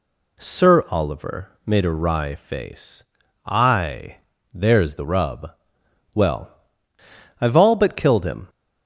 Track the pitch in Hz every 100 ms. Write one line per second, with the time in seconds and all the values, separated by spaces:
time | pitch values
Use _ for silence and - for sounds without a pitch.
0 | _ _ _ _ - - 180 170 - 85
1 | 76 73 - - 95 _ - 107 87 80
2 | 82 80 73 71 _ 67 50 - - -
3 | _ _ _ _ - 104 127 107 80 64
4 | - - _ _ _ 87 101 117 80 73
5 | 71 92 76 60 - _ _ _ _ _
6 | _ 107 92 62 - _ _ _ _ _
7 | - - - _ 120 139 208 220 202 -
8 | 147 110 82 55 - _ _ _